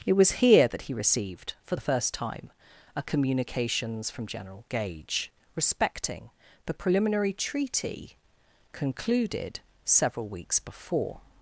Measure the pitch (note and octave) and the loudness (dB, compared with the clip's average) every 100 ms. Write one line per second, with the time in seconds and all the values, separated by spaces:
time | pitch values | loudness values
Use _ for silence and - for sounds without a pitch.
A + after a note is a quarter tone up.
0 | - G3 F#3+ - B3 G3+ A#2+ - - A#2 | 4 6 6 6 8 10 8 0 -8 -2
1 | G#2 - G2 F2 - - - F3+ - B2+ | 0 0 -2 -8 -12 -14 -6 -4 0 0
2 | - - A2+ - - _ - - - - | -2 -4 -8 -8 -14 _ -20 -20 -12 -10
3 | - D3 C3+ C3 B2 C3 A#2 - A#2 A2+ | -2 0 2 0 -2 -4 -2 -2 -4 -6
4 | G#2+ - G#2+ G#2 F#2+ F#2+ - A#2+ G#2 D#2+ | -8 -8 -8 -8 -10 -14 -6 -4 -4 -6
5 | - - - _ _ - - - A3 - | -6 -6 -6 _ _ -4 -2 2 0 0
6 | - - A2 _ - _ - - F#3+ F#3 | -8 -8 -14 _ -20 _ -8 -2 2 2
7 | G#3+ G#3 G3+ G3 - C#4+ C#4 - - - | 2 2 -2 -2 -4 -4 -2 -4 -4 -8
8 | - _ _ _ _ _ _ - C#3 - | -14 _ _ _ _ _ _ -4 -4 -2
9 | - B3 A3 - F2+ - _ _ - - | 0 2 0 -4 -6 -12 _ _ 0 2
10 | C3+ - G#2+ F#2+ - - - - - E3 | 2 -2 -8 -8 -4 -6 -6 -16 -2 -2
11 | G#2+ - - - | -2 -6 -18 -20